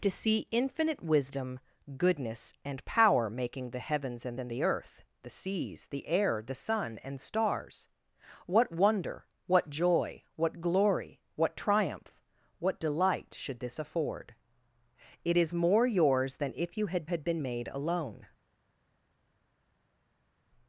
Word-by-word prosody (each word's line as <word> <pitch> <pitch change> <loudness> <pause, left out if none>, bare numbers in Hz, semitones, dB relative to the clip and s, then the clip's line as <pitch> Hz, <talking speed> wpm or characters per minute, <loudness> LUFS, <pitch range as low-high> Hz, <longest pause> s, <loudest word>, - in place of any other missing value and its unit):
To 200 - +3
see 220 +3 +4
infinite 270 - 0
wisdom 140 -5 0 0.4
goodness 135 -10 +1
and 140 -1 -7
power 200 - +5
making 125 +2 -5
the 125 - -5
heavens 130 -4 -3
and 120 -1 -6
and 125 -1 -6
the 120 - -4
earth, - - -2 0.2
the - - -9
seas, 190 -1 0
the 140 -1 -7
air, 170 - +1
the 135 +4 -7
sun 205 - +1
and 135 0 -8
stars! 220 +9 0 0.6
What 220 +5 +3
wonder, 195 +3 +1 0.2
what 180 -4 +3
joy, 170 +4 +1
what 165 +1 -1
glory, 190 +4 +1
what - - 0
triumph, 205 - 0 0.4
what 185 +3 -1
delight 165 +4 0
should 135 -5 -3
this 125 +2 -1
afford! 155 -6 -4 0.9
It 170 0 +2
is 175 -1 +4
more 190 +8 +4
yours 135 - +3
than 140 -3 -3
if 175 +5 -4
you 210 -1 0
had 175 -3 -3
had 165 -2 -4
been 165 -3 -1
made 120 -3 -4
alone. 150 - -4
165 Hz, 135 wpm, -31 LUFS, 130-190 Hz, 0.9 s, power